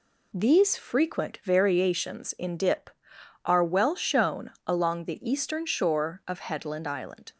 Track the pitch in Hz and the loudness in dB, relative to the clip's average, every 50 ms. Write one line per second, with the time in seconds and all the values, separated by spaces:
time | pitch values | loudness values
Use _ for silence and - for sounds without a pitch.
0 | _ _ _ _ _ _ - 180 196 240 302 370 403 392 - - - - - 262 | _ _ _ _ _ _ -4 0 4 6 6 6 6 4 2 -6 -6 -2 0 0
1 | 320 320 - - 156 - - - _ 190 180 185 196 202 180 175 185 185 180 - | 0 2 0 -4 -4 -4 -8 -10 _ 2 2 4 4 4 2 2 2 2 0 -2
2 | - - 107 - - - - - - 180 175 160 185 180 139 - _ - _ _ | -4 -6 -8 -10 -10 -10 -8 -6 -6 -6 -4 0 2 0 0 0 _ -20 _ _
3 | _ _ - - - - _ _ _ - 180 180 175 170 170 190 214 277 359 359 | _ _ -20 -20 -20 -20 _ _ _ 2 4 4 4 4 4 2 2 2 0 -2
4 | - - - 254 196 160 - - - - - - _ - 180 175 170 170 170 170 | -4 0 2 2 2 2 -2 -6 -10 -12 -16 -10 _ -2 0 0 0 0 -2 -4
5 | 165 170 160 - - 214 262 285 - - 311 320 330 320 - - 208 165 156 151 | -6 -6 -8 -6 -4 -4 -4 -2 -4 -4 -4 -6 -4 -4 -2 0 0 0 2 0
6 | 151 165 165 196 _ - 185 - - - 160 143 - 151 151 156 165 147 143 135 | -2 -4 -6 -10 _ -8 -8 -8 -6 -6 -6 -6 -4 -6 -8 -6 -6 -6 -6 -6
7 | 104 82 - - - - _ | -8 -10 -14 -16 -18 -20 _